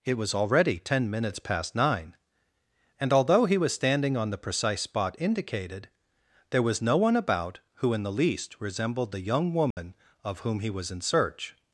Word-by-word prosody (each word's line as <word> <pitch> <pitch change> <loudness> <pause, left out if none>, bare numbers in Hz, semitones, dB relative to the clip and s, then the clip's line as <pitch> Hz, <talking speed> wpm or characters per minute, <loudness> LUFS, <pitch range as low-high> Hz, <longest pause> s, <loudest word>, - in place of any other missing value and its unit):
It 130 -1 -1
was 105 -3 -1
already 100 -3 +3
ten 130 0 0
minutes 110 -2 -3
past - - -4
nine, 80 +2 +1 0.8
and 135 0 0
although 135 - +6
he 195 -2 +3
was 160 -5 +1
standing 135 0 +1
on 110 -2 -2
the 100 - -5
precise - - -1
spot - - -2
indicated, 115 - -4 0.6
there 125 -2 +3
was 115 -1 0
no 115 +1 +3
one 225 +3 +4
about 90 - -1
who 125 -2 0
in 110 -2 -2
the 100 -1 -4
least 100 - -1
resembled 110 +3 -3
the 100 - -6
young 130 - 0
woman 115 - -1 0.3
of 100 -3 -6
whom 110 -3 -3
he 110 +1 -3
was 95 -3 -6
in 90 -1 -10
search. - - 0
115 Hz, 185 wpm, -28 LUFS, 100-135 Hz, 0.8 s, although